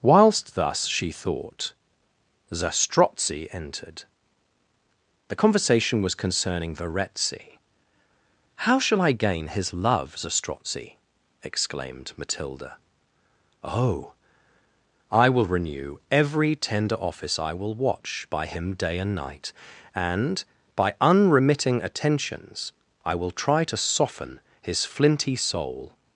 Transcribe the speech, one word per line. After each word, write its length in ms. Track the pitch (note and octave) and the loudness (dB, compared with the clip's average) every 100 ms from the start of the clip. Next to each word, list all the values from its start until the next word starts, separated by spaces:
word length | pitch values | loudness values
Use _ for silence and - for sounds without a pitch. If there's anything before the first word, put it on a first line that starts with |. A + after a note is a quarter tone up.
Whilst 540 | A#2+ F3+ A3 G#3 - | 8 10 8 6 -6
thus 320 | - D2 - - | -2 -2 -2 -4
she 240 | - F2 | -4 -4
thought, 600 | - F#2 D2 - - - _ _ _ _ _ _ _ _ | -4 -4 -4 -6 -10 -12 _ _ _ _ _ _ _ _
Zastrozzi 960 | F2 F2 - - - F3+ - - D2 D#2+ | -4 -2 -2 0 4 2 2 -6 -6 -8
entered 500 | F#2 D2+ - - D#2+ - _ _ _ _ _ _ _ _ _ _ _ _ | -10 -10 -12 -14 -18 -20 _ _ _ _ _ _ _ _ _ _ _ _
The 80 | |
conversation 680 | - G#3+ G#3 - A#2+ - A2+ | 2 4 4 2 2 2 0
was 140 | F#2+ | 0
concerning 600 | - F#2 - G2+ F2 E2 | -2 -2 -2 -2 -4 -6
Verezzi. 840 | D#2 E2+ F2+ F#2+ - - - - _ _ _ _ _ _ _ _ _ _ | -6 -6 -4 -6 -4 -6 -6 -18 _ _ _ _ _ _ _ _ _ _
"How 240 | - A3+ C4 | -4 2 2
shall 200 | C4 G#3 | 2 2
I 120 | E3+ | 2
gain 380 | B2 G#2+ E2 D#2+ | 2 0 0 -4
his 260 | G#2+ F2+ | -4 -4
love, 400 | F2 G#2+ A2 C#2 | 0 2 2 -2
Zastrozzi?" 840 | - D#2+ - - C#2 - C#2 - _ _ _ _ _ | -10 -6 -4 -4 -10 -8 -10 -12 _ _ _ _ _
exclaimed 720 | - - - C#2+ C2 C2 C2+ - | -10 -6 -4 -6 -8 -12 -14 -12
Matilda. 600 | E2 - D2 C2+ C#2 - _ _ _ _ _ _ _ _ | -8 -6 -6 -10 -14 -18 _ _ _ _ _ _ _ _
"Oh! 500 | - G#2 B2 D2+ - _ _ _ _ _ _ _ _ _ _ | -6 0 0 -2 -8 _ _ _ _ _ _ _ _ _ _
I 180 | A2 B2+ | 4 6
will 160 | B2 | 6
renew 520 | F#2+ F2+ E2 C#2 C#2 - _ | 2 0 -2 -6 -10 -12 _
every 460 | C#3+ C#3+ D#3 D3+ | 2 2 0 0
tender 400 | D#3 - G#2+ G#2+ | -2 -2 0 0
office 420 | A2 F2+ - - - | -2 -4 -6 -6 -4
I 160 | D#2 | -4
will 220 | F2 G#2 | -4 -6
watch 500 | A2 C3 E2 - - - | -2 -2 -2 -8 -12 -6
by 160 | D#2 D#2+ | -4 -4
him 260 | F2+ F2 | -4 -6
day 240 | F#2+ F2 F2 | -2 -2 -2
and 160 | G2 | -2
night, 400 | F#2+ C#2 C#2+ - - - - - | -4 -6 -10 -16 -16 -20 -20 -10
and, 500 | F#2 F2 F2+ C3+ F#3+ - _ _ | -4 -2 0 0 -4 -8 _ _
by 200 | - F#2+ - | 0 0 4
unremitting 840 | C#3 F#3 G3+ C#3 C3+ C#3+ C3 B2 | 6 6 6 6 6 2 0 0
attentions, 920 | F2+ - D3+ D3 - - - - - _ _ _ | -2 -2 0 0 -2 -8 -12 -14 -14 _ _ _
I 80 | E2 | -4
will 180 | F2 F2 | -2 -4
try 320 | - - D3+ | -2 2 2
to 120 | D#3+ A2 | 2 -2
soften 640 | - - C#3+ - B1+ C2 _ _ | -2 0 0 -2 -14 -14 _ _
his 220 | - F2 | -6 -4
flinty 520 | - - D3 D3+ - | -4 4 4 4 -2
soul. 600 | B2+ - F2 C2+ B1+ C2 _ _ | -2 -4 -4 -4 -8 -12 _ _